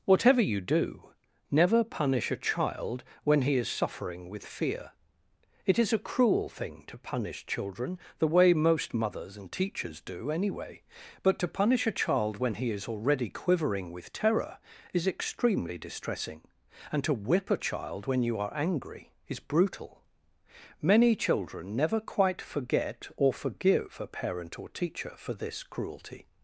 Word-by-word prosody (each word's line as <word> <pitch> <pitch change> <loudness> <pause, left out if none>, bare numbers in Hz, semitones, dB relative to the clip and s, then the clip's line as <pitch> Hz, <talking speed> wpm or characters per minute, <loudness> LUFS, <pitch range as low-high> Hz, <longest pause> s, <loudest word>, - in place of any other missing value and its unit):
Whatever 240 +7 +7
you 105 - +1
do, 90 - -1 0.4
never 180 +10 +6
punish 135 - 0
a - - -3
child 125 +1 -1 0.2
when 150 -2 +5
he 140 +1 +2
is 125 -2 +1
suffering 90 0 -4
with 105 +1 -9
fear. - - -4 0.7
It 190 - +3
is 235 -2 +3
a 215 0 0
cruel 245 -5 +3
thing - - -9
to - - -12
punish - - -5
children 120 - -4 0.2
the 160 - +3
way 180 +3 +8
most 160 -5 +3
mothers 105 -3 -3
and 95 -3 -13
teachers 185 - -3
do, 105 +10 -6
anyway; 190 +6 -3 0.4
but 190 0 +4
to 180 - 0
punish 215 +8 +2
a 225 - 0
child 105 -1 +1
when 125 -3 0
he 120 0 -2
is 100 -2 -5
already 120 +2 0
quivering 145 - 0
with 90 0 -11
terror 220 +1 +1 0.3
is 175 -1 0
extremely 190 - 0
distressing, 80 -1 -7 0.4
and 150 -2 0
to 150 - +2
whip 160 - 0
a - - +4
child 100 - -5
when 130 -1 +2
you 120 -2 0
are 105 +5 -4
angry 155 0 -3 0.2
is - - -5
brutal. 175 +5 0 0.7
Many 225 +8 +7
children 105 - -2
never 160 - +2
quite 195 -4 +1
forget 130 -4 -2
or - - +4
forgive - - 0
a - - -4
parent 90 -2 -6
or - - -10
teacher - - -5
for - - -6
this - - -6
cruelty. - - -9
145 Hz, 155 wpm, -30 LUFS, -, 0.7 s, way